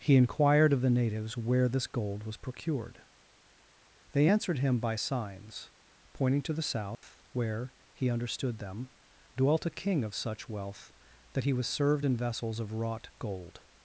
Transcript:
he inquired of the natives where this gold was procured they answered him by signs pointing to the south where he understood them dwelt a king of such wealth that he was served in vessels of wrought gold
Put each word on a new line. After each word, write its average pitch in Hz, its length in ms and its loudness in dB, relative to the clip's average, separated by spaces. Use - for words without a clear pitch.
he 143 140 6
inquired 143 580 6
of 131 80 2
the 127 80 2
natives 110 480 0
where 123 320 2
this 123 160 0
gold 107 380 -4
was 110 120 -8
procured 123 680 -6
they 143 140 4
answered 180 340 2
him 127 200 2
by 113 160 -2
signs 107 800 -8
pointing 139 300 2
to 156 100 -4
the 156 80 -2
south 107 540 -6
where 117 400 -2
he - 160 -2
understood 120 520 -2
them 104 300 -8
dwelt 139 300 2
a 160 60 -2
king 180 320 0
of 107 100 -6
such - 340 -6
wealth 98 440 -8
that 123 120 -2
he 139 60 2
was 123 140 0
served 143 400 0
in 135 100 2
vessels 113 460 -4
of 110 140 -6
wrought 113 340 -6
gold 92 420 -8